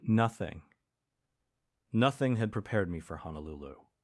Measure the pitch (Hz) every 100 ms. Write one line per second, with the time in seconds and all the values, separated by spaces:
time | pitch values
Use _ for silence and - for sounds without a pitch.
0 | - 110 117 - 87 82 - _ _ _
1 | _ _ _ _ _ _ _ _ _ 113
2 | 131 - 135 117 110 104 - 110 90 85
3 | - 80 82 78 78 73 69 65 _ _